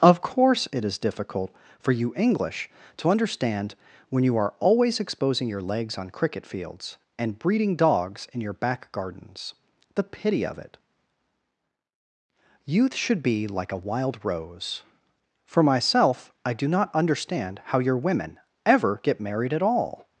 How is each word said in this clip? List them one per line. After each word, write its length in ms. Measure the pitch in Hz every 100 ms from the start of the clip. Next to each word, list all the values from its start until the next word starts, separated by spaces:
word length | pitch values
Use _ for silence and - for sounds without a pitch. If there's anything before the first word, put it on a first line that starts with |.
"Of 200 | 175 175
course 460 | - - 262 247 -
it 120 | 131
is 140 | 107 -
difficult 560 | 110 - - 98 95 _ - -
for 120 | -
you 200 | 120 120
English 560 | - 240 185 - - - - - -
to 140 | 160
understand 640 | 220 226 - 123 104 104 - _ - _
when 140 | 131
you 120 | 127
are 200 | 117 104 -
always 400 | 175 233 240 226
exposing 480 | 202 - 139 127 120
your 140 | 101
legs 360 | 92 110 113 101
on 120 | 92
cricket 380 | - - 98 -
fields, 500 | 101 82 85 - - _ -
and 200 | 117 104
breeding 380 | 170 214 208 170
dogs 500 | 165 104 92 107 -
in 80 | 123
your 140 | 107
back 380 | 98 120 127 -
gardens. 640 | 107 92 90 - 95 - _ _ _ _ -
The 80 |
pity 420 | 190 - 214 170 92
of 120 | -
it! 200 | - - _ _ _ _ _ _ _ _ _ _ _ _ _ _ _ _ _ _
Youth 300 | - 175 262
should 280 | - - 208
be 260 | 135 107 107
like 260 | 95 92
a 100 | 95
wild 380 | 95 117 135 113
rose. 600 | 104 87 80 90 - - _ _ _ _ _ _
For 180 | _ -
myself 680 | 151 127 - 247 165 127 - _
I 80 | 127
do 160 | 113 139
not 260 | 180 208
understand 680 | - 170 143 - 175 92 98 -
how 120 | 131
your 180 | 127 127
women 420 | 147 110 80 - _ _ -
ever 340 | 254 104 98
get 160 | 143 123
married 360 | 101 104 127
at 80 | 156
all." 440 | 196 240 87 - - _